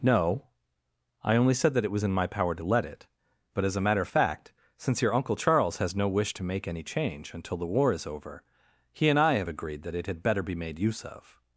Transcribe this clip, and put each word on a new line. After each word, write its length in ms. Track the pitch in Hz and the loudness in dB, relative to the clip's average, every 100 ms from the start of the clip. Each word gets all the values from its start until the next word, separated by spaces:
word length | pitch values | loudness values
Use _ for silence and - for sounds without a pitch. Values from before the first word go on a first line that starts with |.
"No. 460 | 123 113 85 117 - _ _ _ _ _ _ _ | 4 4 2 0 -6 _ _ _ _ _ _ _
I 120 | - | 0
only 180 | 117 127 | 4 4
said 220 | 127 156 | 4 2
that 100 | 127 | 2
it 60 | 104 | 0
was 120 | 101 | 0
in 100 | 101 | 0
my 120 | 95 | 0
power 300 | 92 104 90 | 0 0 0
to 80 | 82 | 0
let 220 | 85 117 | 0 0
it, 220 | 69 - - _ _ _ _ | 0 -12 -20 _ _ _ _
but 100 | - | -2
as 120 | 98 | 0
a 60 | 95 | 2
matter 200 | 101 104 | 2 2
of 60 | |
fact, 480 | 87 156 107 78 - _ _ _ | 2 2 2 -2 -12 _ _ _
since 240 | - 120 | -4 0
your 120 | 117 | 2
Uncle 220 | 120 135 | 0 -2
Charles 420 | 101 - 160 92 - | -2 2 4 2 0
has 180 | 90 | -2
no 120 | 95 101 | 0 2
wish 260 | 95 104 | 2 -2
to 80 | - | -4
make 260 | 90 95 95 | -4 -4 -4
any 140 | 85 | -8
change 500 | 80 - 143 73 78 | -6 -4 -4 -6 -12
until 240 | 85 - 87 | -12 -8 -6
the 100 | 85 | -2
war 240 | 113 139 | 2 2
is 160 | 85 - | 0 -6
over, 360 | 76 - 71 _ _ _ _ _ | -10 -10 -16 _ _ _ _ _
he 160 | - 156 | 0 2
and 100 | 143 | 4
I 140 | 156 | 4
have 160 | 123 87 | 2 -2
agreed 340 | 76 80 76 | -6 -8 -6
that 120 | 82 | -6
it 100 | 87 | -6
had 180 | 85 82 | -6 -2
better 200 | 110 98 | 0 0
be 120 | 90 | -2
made 220 | 85 82 78 | -4 -6 -2
use 260 | 107 110 | -2 -2
of. 360 | - - - _ _ | -12 -16 -20 _ _